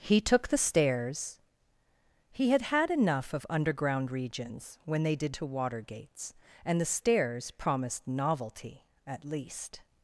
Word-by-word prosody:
He 210 +1 +6
took 245 +3 +4
the 290 - +2
stairs. 135 - +2 0.9
He 260 -1 +1
had 275 -1 +5
had 300 +5 +3
enough 165 - +1
of 145 - -5
underground 145 -4 0
regions 125 -2 -8
when 155 0 -1
they 155 -1 +2
did 150 -2 -4
to 155 - -6
water 130 -4 -4
gates 105 - -12 0.3
and 170 0 +1
the - - +2
stairs 125 - +1
promised 130 -3 -3
novelty 135 -3 -4 0.2
at - - -10
least. 145 -3 -8
145 Hz, 145 wpm, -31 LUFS, 130-170 Hz, 0.9 s, He